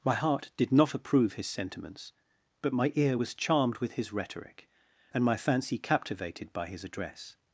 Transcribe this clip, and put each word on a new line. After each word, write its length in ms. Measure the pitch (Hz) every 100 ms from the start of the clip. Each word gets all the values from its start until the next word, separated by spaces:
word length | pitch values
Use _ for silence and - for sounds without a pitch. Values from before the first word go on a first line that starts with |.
My 120 | 135
heart 360 | 113 156 143 - -
did 140 | 123
not 220 | 131 151
approve 400 | 135 - 139 110
his 140 | - 90
sentiments; 640 | - 95 - 80 - - _ _ _ _ _
but 120 | 143
my 180 | 127 139
ear 220 | 147 143 127
was 180 | 113
charmed 440 | - - 156 127 -
with 140 | 120
his 200 | - 110
rhetoric, 560 | 104 92 82 - - _ _ _ _ _
and 120 | 123
my 120 | 123 110
fancy 420 | - 131 - 123
captivated 760 | - 151 - 98 87 - 85
by 120 | 90 85
his 180 | 90
address. 520 | 92 - 85 - - _ _